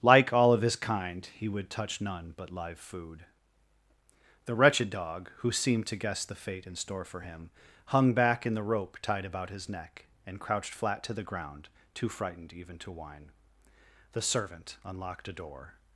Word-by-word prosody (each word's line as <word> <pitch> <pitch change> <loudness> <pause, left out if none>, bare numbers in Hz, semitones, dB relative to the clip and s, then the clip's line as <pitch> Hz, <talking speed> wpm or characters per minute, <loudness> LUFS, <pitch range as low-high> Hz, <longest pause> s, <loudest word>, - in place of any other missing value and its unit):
Like 130 +1 +10
all 120 0 +9
of 115 -2 +5
his 115 0 +4
kind 90 -6 -4
he 110 - -7
would 100 -2 -5
touch 105 -2 -5
none 85 -5 -7
but 95 -1 -13
live 85 -2 -9
food. 85 -3 -13 1.3
The - - -2
wretched - - +7
dog, 85 +2 -7
who 120 - +1
seemed 115 -2 +2
to 115 - -3
guess 100 - -3
the - - -10
fate 95 -1 -9
in 90 -1 -13
store 95 +3 -5
for 90 +1 -12
him, 80 -2 -14 0.3
hung 135 -2 +5
back 120 -1 +4
in 115 -2 0
the 110 - -3
rope 100 -4 -2
tied 100 -3 -1
about 95 0 -7
his 100 -2 -10
neck, 85 -6 -11 0.2
and 95 +1 -12
crouched 100 -5 -3
flat - - -3
to - - -5
the - - -6
ground, 75 0 -9 0.2
too - - -3
frightened 85 -2 -7
even 85 0 -15
to 95 - -12
whine. 75 -3 -15 0.8
The - - -3
servant - - -1
unlocked 95 -1 -10
a - - -9
door - - -14
95 Hz, 190 wpm, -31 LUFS, 85-110 Hz, 1.3 s, Like